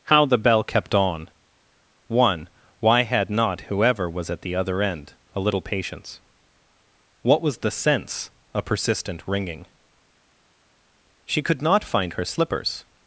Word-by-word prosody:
How 150 0 +7
the 130 -3 +4
bell 110 -1 +4
kept 105 - -1
on 90 -5 +1 0.8
one 100 -9 +2 0.3
Why 115 +3 +6
had 105 -3 0
not 105 -4 0
whoever 105 -2 +1
was 85 0 -6
at 85 -1 -6
the 90 -1 -5
other 95 +1 -1
end 90 -8 -3 0.2
a 100 - -2
little 100 -1 0
patience? 95 -1 -7 1.0
What - - +4
was - - -1
the - - -2
sense - - -1 0.2
a - - -2
persistent 85 -2 -2
ringing? 95 -4 -4 1.6
She 150 - 0
could 165 -5 0
not 190 +7 +4
find 95 -7 -1
her - - -4
slippers. - - -2
100 Hz, 140 wpm, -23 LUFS, 90-115 Hz, 1.6 s, How